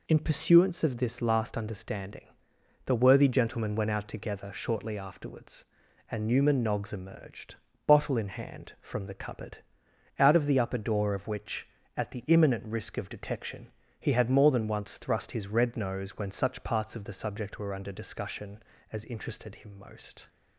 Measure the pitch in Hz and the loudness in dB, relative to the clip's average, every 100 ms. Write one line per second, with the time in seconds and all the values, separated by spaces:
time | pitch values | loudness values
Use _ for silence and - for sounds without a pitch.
0 | - 156 156 151 - 170 190 175 147 120 | 4 2 2 -2 8 8 8 0 -2 0
1 | 120 - 117 113 110 120 110 110 - 104 | -2 0 2 2 0 -6 -6 -6 -6 -6
2 | 98 - - _ _ _ _ _ - 120 | -6 -12 -18 _ _ _ _ _ -2 4
3 | 127 135 139 123 117 - 107 104 107 107 | 8 8 6 4 0 -2 -2 0 0 -2
4 | 104 104 113 101 98 - - 113 110 104 | -4 -8 -6 -6 -8 -8 -4 -2 -2 -6
5 | 95 - 120 143 - - - _ _ _ | -8 -10 -12 -12 -12 -14 -14 _ _ _
6 | _ 110 110 127 143 139 113 104 101 98 | _ -4 2 4 4 2 2 0 -2 -8
7 | 92 - - - - - _ _ - 147 | -8 -12 -14 -16 -16 -18 _ _ 6 6
8 | - 123 101 - 92 101 - - - 113 | 6 -2 -2 -6 -10 -12 -14 -18 -8 -6
9 | 98 98 - - - - _ _ _ _ | -6 -8 -10 -8 -12 -14 _ _ _ _
10 | _ - 143 160 143 131 117 120 110 104 | _ 2 4 6 4 2 2 -2 0 0
11 | 104 101 - 107 - - - _ _ - | 2 -2 -4 -6 -6 -10 -10 _ _ -8
12 | 120 127 131 165 156 120 107 113 - - | -6 -6 4 6 6 4 -2 -4 -2 -4
13 | 98 107 - 117 - 98 113 _ _ _ | -8 -10 -6 -6 -6 -12 -16 _ _ _
14 | - 123 120 135 147 127 107 107 101 - | 0 2 4 6 6 4 0 -2 -4 -8
15 | - 110 - 113 98 110 120 113 98 95 | -2 -2 -2 -6 -2 2 2 0 -4 -4
16 | 98 - 98 - 131 - - 113 107 110 | -6 -6 -6 -2 -2 -2 -2 -2 -2 -8
17 | 101 - 110 101 101 - 101 95 98 95 | -8 -6 -6 -4 -8 -6 -6 -6 -8 -8
18 | 101 - 101 - 101 101 _ _ _ 113 | -6 -6 -6 -6 -10 -12 _ _ _ -8
19 | 117 113 - - 101 - 104 98 - - | -6 -8 -6 -8 -10 -14 -16 -16 -16 -14
20 | - - - _ _ | -14 -16 -20 _ _